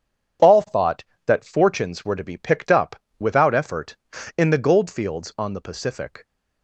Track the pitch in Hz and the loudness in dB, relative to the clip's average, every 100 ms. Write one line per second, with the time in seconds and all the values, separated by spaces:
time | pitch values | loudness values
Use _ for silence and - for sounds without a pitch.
0 | _ _ _ _ 165 208 - 104 87 80 | _ _ _ _ 6 6 2 -2 -2 -2
1 | - _ - 113 - 147 190 190 95 87 | -14 _ -2 -2 0 2 2 2 -8 -8
2 | 104 95 92 85 - 160 - 170 82 - | -6 -6 -8 -14 -4 -4 2 0 0 -10
3 | _ _ 107 139 156 123 - 82 73 - | _ _ -2 2 2 0 -4 -10 -12 -20
4 | _ - - - 160 151 131 185 185 - | _ -20 -10 -2 0 2 2 2 0 -6
5 | 98 80 85 - 104 95 - 85 131 - | -8 -8 -12 -8 -8 -8 -12 -10 -10 -8
6 | 69 - _ _ _ _ | -14 -14 _ _ _ _